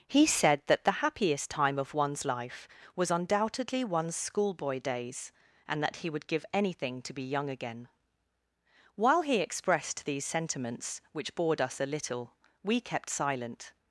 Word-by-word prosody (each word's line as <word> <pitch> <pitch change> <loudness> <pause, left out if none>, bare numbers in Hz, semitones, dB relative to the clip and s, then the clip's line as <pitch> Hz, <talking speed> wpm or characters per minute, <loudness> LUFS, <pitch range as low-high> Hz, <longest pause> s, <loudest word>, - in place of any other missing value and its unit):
He 290 +3 +8
said 150 - +6
that - - +5
the 200 - +3
happiest 200 - +1
time 140 -2 +2
of 135 +1 -4
one's 145 -1 0
life 125 -2 -4 0.3
was 180 -1 +1
undoubtedly 220 +8 +1
one's 165 -6 -1
schoolboy 165 -10 -1
days 125 -1 -5 0.4
and 150 - -1
that - - 0
he 175 - -4
would 155 -1 -6
give 160 -2 -1
anything 170 -11 -1
to - - -8
be 135 - -7
young 140 +2 -2
again. 120 -2 -8 1.1
While 270 +11 +6
he 280 -8 +3
expressed 175 -4 0
these 140 -1 -2
sentiments 140 -8 -3
which - - -6
bored 160 -4 +2
us 130 - -1
a 135 - +1
little 125 -4 -5 0.3
we 225 +5 +2
kept - - -4
silent. 135 -6 -3
150 Hz, 160 wpm, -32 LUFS, 135-195 Hz, 1.1 s, He